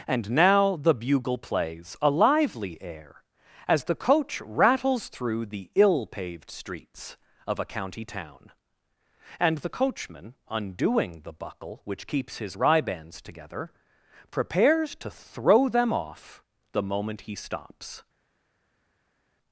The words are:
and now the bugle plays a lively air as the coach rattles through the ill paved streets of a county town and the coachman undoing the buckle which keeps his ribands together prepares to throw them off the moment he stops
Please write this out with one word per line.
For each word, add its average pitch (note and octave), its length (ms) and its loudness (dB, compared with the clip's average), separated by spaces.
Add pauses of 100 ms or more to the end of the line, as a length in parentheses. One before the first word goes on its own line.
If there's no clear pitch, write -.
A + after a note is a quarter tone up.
and A2+ 240 0
now F#3+ 460 4
the D3+ 160 4
bugle B2+ 440 0
plays E2+ 640 -4
a D3 80 4
lively G#3+ 720 2
air - 420 -12 (440)
as D#3 180 2
the - 100 0
coach - 460 2
rattles A#3+ 680 2
through A#2 380 -2
the G2+ 300 -8
ill F#3 320 6
paved F2+ 440 -8
streets - 680 -12 (300)
of G#2 120 -2
a F#2+ 60 -4
county G#2 400 -6
town D#2 460 -12 (880)
and D#3+ 200 2
the D#3 100 -4
coachman A2 680 -4 (140)
undoing G#2+ 720 0
the D#2+ 120 -10
buckle E2+ 520 -12
which G2+ 220 -6
keeps C3+ 300 -4
his F#2+ 200 -8
ribands G#2+ 680 0
together E2+ 500 -10 (600)
prepares C#4 640 2
to - 160 -8
throw G#3+ 580 4
them A#3 240 0
off D#2 500 -6 (280)
the G#2 120 0
moment G#2 380 -2
he G#2 140 -10
stops - 680 -10 (1500)